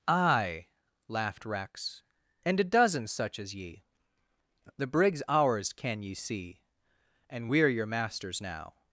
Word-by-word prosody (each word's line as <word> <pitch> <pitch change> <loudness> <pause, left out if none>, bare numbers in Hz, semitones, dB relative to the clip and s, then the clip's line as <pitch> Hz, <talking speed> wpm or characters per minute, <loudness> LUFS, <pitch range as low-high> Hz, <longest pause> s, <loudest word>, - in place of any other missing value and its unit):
"Aye," 110 - +3 0.4
laughed 110 -2 -4
Rex, 100 -3 -6 0.4
"and 185 +3 +2
a - - +6
dozen 185 - +4
such 105 - -4
as 100 -1 -8
ye! 95 -1 -13 0.9
The 140 - -2
brig's 160 +1 +3
ours, 135 -9 +3
can 115 -5 -5
ye 100 -1 -9
see, 95 -2 -7 0.7
and 115 0 -7
we're 150 +2 +6
your 115 -4 -1
masters 110 -4 -3
now!" 85 -5 -10
110 Hz, 135 wpm, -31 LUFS, 100-150 Hz, 0.9 s, a